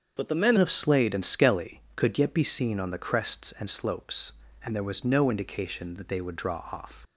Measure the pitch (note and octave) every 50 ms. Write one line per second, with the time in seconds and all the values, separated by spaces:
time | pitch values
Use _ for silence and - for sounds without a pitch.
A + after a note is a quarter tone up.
0 | _ _ _ - C3+ - D3+ D#3+ G3 A#3 A#3+ G3 F3+ D#3+ - - - D3 D3 C3+
1 | A#2+ G#2+ F#2+ G2 F#2 - - - D3 B2+ G#2 F2+ E2+ - - - - - - -
2 | - A2 G2+ - C#3+ C#3+ - E3+ D3 - - - C3 A#2 G#2+ G2 F#2 F2+ F#2 F2+
3 | - - - A2+ G#2 - - - - - - - A2 G2+ - - - A2 G#2+ -
4 | - - - - - - - - - - - - - A#2+ A2 G#2 G2+ G2+ G2 -
5 | - B2 C3 C#3+ C#3+ C3 A2+ G2+ G2 - - - F#2+ F#2 - - F#2 F2 F2 F#2
6 | F2+ - G2 F#2 F2+ F2+ E2+ - - F#2 E2+ E2 E2 - - E2 - - - -
7 | - _ _